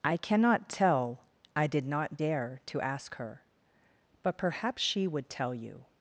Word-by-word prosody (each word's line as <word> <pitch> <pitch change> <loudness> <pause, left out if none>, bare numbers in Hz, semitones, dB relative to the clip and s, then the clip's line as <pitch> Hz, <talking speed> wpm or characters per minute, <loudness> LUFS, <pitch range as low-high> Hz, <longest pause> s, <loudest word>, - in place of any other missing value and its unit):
'I 160 +3 +3
cannot 210 +4 +4
tell 130 -10 +2 0.3
I 150 0 +4
did 145 -2 0
not 150 +2 -2
dare 145 -5 -2
to - - -3
ask 135 +1 -4
her; 115 -4 -10 0.8
but 180 -1 0
perhaps 195 +7 -1
she 195 -2 +2
would 150 -7 -4
tell 125 -2 -3
you. 115 0 -12
150 Hz, 160 wpm, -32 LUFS, 130-180 Hz, 0.8 s, cannot